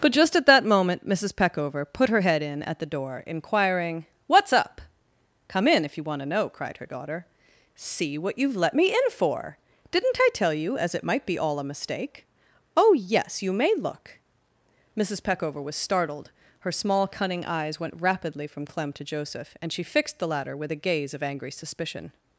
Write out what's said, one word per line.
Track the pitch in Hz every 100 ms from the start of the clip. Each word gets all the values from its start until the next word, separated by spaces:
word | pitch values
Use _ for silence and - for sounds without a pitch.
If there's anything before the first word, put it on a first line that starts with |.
But | 302
just | 269 320
at | 349 277
that | 269
moment | 214 196 180 175
Missus | - 190 202
Peckover | - 180 - 147 143 147
put | - 262
her | 220
head | 185 160
in | 147 143
at | - 160
the | 156
door, | 151 135 127 -
inquiring | 165 - 214 190 180 170 165 156 _
'What's | - 359 392
up?' | 240 - - - _ _ _ _ _ _
'Come | 190 240
in, | 277
if | 147
you | -
want | 151 143
to |
know,' | 139 190 170
cried | - 139 -
her | -
daughter. | 127 147 165 - _ _ _ _
'See | _ - - 139 147
what | 185 -
you've | 277
let | 214 165
me | 285 381 466
in | 523
for! | - 165 131 - - _ _ _
Didn't | 359 508 494
I | 508
tell | - 175
you | 156 160 269
as | 170
it | -
might | 165 247 -
be | 165
all | 156 147
a | 139
mistake? | 143 - 123 262 - _ _ _ _ _ -
Oh | 440
yes, | 311 185 214 - -
you | 190
may | 190 320 403
look!' | 165 - - - _ _ _ _ _ _ _ -
Missus | 202 202
Peckover | - 185 160 147
was | 143 -
startled; | - 185 160 147 - _ _ _
her | 185
small, | 170 202 196 196
cunning | - 190 180
eyes | - 165 156 151
went | 165 165
rapidly | 180 185 165 147 147
from | - 147
Clem | - 147
to | -
Joseph, | 143 151 147 123 127 -
and | 165
she | -
fixed | 175 202 202 -
the | 170
latter | 147 135 139
with | 151
a | 156
gaze | 190 160 139
of | 139
angry | 143 139 127
suspicion. | - 160 - 165 - 160 _ _